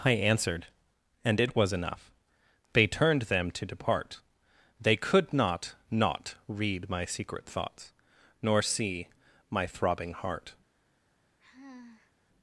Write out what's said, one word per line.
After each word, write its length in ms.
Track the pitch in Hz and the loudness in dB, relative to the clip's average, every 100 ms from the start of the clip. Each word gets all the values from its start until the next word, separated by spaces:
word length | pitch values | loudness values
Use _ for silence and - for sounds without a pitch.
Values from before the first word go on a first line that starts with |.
I 80 | 139 | 4
answered 560 | 113 104 110 - 85 - _ _ _ _ _ | 4 4 2 0 -4 -8 _ _ _ _ _
and 160 | 120 110 | 0 2
it 160 | 120 | 2
was 160 | - 98 | 2 2
enough; 400 | 92 85 - - _ _ _ _ _ _ | 0 -4 -8 -16 _ _ _ _ _ _
They 140 | 123 107 | 2 2
turned 360 | - 160 147 | 4 2 2
them 280 | 113 95 90 | 0 -2 -2
to 160 | - 98 | -6 -10
depart; 540 | - - 101 - - _ _ _ _ _ _ | -6 -2 -2 -4 -18 _ _ _ _ _ _
They 140 | 110 | 2
could 360 | 110 - 190 160 | 2 4 2 4
not 440 | 139 101 85 - - _ | 0 2 0 -6 -14 _
not 420 | 110 101 69 - - - | 0 2 0 -10 -16 -12
read 420 | 104 104 92 95 | -4 -4 -4 -4
my 160 | 90 | -6
secret 400 | 87 - - - | -4 -6 -8 -10
thoughts, 480 | - - - - - _ _ _ _ _ | -8 -6 -6 -10 -20 _ _ _ _ _
Nor 220 | 110 104 | 2 2
see 460 | - - 107 90 87 _ _ _ _ | 2 -2 -4 -6 -12 _ _ _ _
my 160 | 104 90 | -4 -4
throbbing 460 | - 95 87 87 | -2 0 0 -6
heart. 420 | 82 95 87 - - _ _ _ _ _ _ _ _ _ 254 269 254 240 226 _ _ _ _ | -8 -8 -8 -10 -20 _ _ _ _ _ _ _ _ _ -20 -20 -20 -20 -20 _ _ _ _